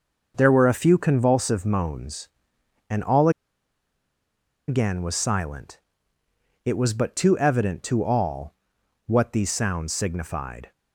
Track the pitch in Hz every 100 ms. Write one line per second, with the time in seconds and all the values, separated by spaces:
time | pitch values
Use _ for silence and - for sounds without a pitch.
0 | _ _ _ - 135 131 127 120 165 175
1 | - 135 123 127 - 107 101 98 85 67
2 | 65 - - _ _ _ _ _ _ 107
3 | - 135 156 160 _ _ _ _ _ _
4 | _ _ _ _ _ _ - 127 107 90
5 | 87 - - 101 78 71 - - _ _
6 | _ _ _ _ _ _ - 104 123 110
7 | 117 - 185 185 147 123 101 85 - 120
8 | 85 120 87 69 78 _ _ _ _ _
9 | - 113 113 113 98 - 107 87 78 -
10 | 98 87 80 78 65 60 64 _ _